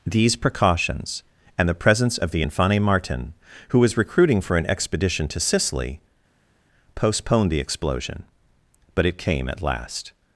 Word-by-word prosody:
These 115 +1 +3
precautions 90 -6 0 0.4
and 90 -2 +3
the 85 - -1
presence 115 +6 +3
of 85 -2 -3
the 85 - -1
Infante 90 +7 +2
Martin, 95 -11 -1 0.4
who 125 - +4
was 120 -1 +4
recruiting 115 - +4
for 90 - -2
an 80 -1 +1
expedition 85 -5 -1
to - - -7
Sicily, 65 +3 0 1.0
postponed 110 -2 +1
the 75 - 0
explosion, 60 -3 -5 0.7
but 95 -2 +3
it 90 0 -1
came 70 -8 -2
at 65 - -8
last. 60 0 -6
90 Hz, 145 wpm, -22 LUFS, 80-110 Hz, 1.0 s, who